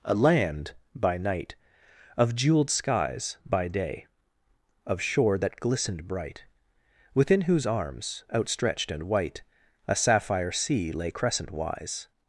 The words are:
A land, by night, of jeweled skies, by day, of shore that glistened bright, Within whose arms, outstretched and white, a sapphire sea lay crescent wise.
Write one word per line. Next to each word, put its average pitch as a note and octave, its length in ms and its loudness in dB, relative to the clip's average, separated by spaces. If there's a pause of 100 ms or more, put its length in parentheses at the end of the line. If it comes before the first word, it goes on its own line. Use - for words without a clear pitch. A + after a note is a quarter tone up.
A G#2 100 0
land, G#2 600 2 (220)
by F#2+ 220 0
night, F#2 380 -4 (600)
of A#2 180 2
jeweled D3 340 4
skies, - 760 -2
by F#2 220 0
day, F2 380 -4 (800)
of F#2+ 160 -2
shore G#2+ 360 2
that F2+ 220 -2
glistened G2+ 480 -2
bright, F2+ 360 -8 (720)
Within F#3+ 280 6
whose E3 240 2
arms, E2 580 -4 (100)
outstretched - 580 -2
and D#2 120 -6
white, F#2 380 -2 (460)
a G2+ 80 2
sapphire G2 560 2
sea F2+ 400 -2
lay E2+ 180 -4
crescent - 400 -2
wise. - 580 -6 (220)